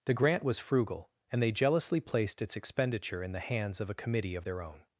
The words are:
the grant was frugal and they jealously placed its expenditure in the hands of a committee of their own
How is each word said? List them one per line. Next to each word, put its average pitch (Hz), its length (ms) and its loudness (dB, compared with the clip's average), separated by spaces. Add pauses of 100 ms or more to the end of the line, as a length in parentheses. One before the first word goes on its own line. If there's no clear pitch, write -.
the 135 80 2
grant 147 320 4
was 131 160 0
frugal 101 520 0 (200)
and 123 100 2
they 117 100 4
jealously 156 500 2
placed 110 420 0
its - 140 -2
expenditure 110 640 -2
in 92 100 -4
the 92 60 -4
hands 104 420 -4
of 98 80 -2
a 101 60 -4
committee 107 400 -2
of 87 100 -6
their 90 200 -4
own 78 240 -12 (140)